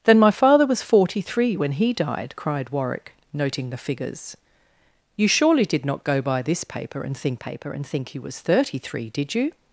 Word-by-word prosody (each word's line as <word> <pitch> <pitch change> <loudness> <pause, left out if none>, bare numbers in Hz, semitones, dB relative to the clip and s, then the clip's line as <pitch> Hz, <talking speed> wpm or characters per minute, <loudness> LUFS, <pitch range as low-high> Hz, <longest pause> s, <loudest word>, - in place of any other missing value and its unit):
Then 225 0 +9
my 215 -1 +8
father 275 +7 +7
was 260 -5 0
forty 200 -2 +3
three 235 +4 0
when 145 -4 -2
he 225 - +1
died," 170 -9 -4
cried 145 -5 -4
Warwick, 135 -2 -5 0.2
noting 135 -3 -3
the 130 - -8
figures." - - -8 0.8
You 210 0 +3
surely 305 +3 +5
did 155 -4 -2
not 140 0 -4
go 140 -2 +1
by 130 -2 -1
this 165 +6 -2
paper 140 - -9
and 135 +1 -6
think 130 -2 -5
paper 120 - -10
and 140 +1 -7
think 130 -2 -6
he 140 - -10
was 130 - -10
thirty 175 - +1
three, 115 -2 -8
did 145 - -5
you?" 275 +8 0
150 Hz, 205 wpm, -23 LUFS, 135-220 Hz, 0.8 s, Then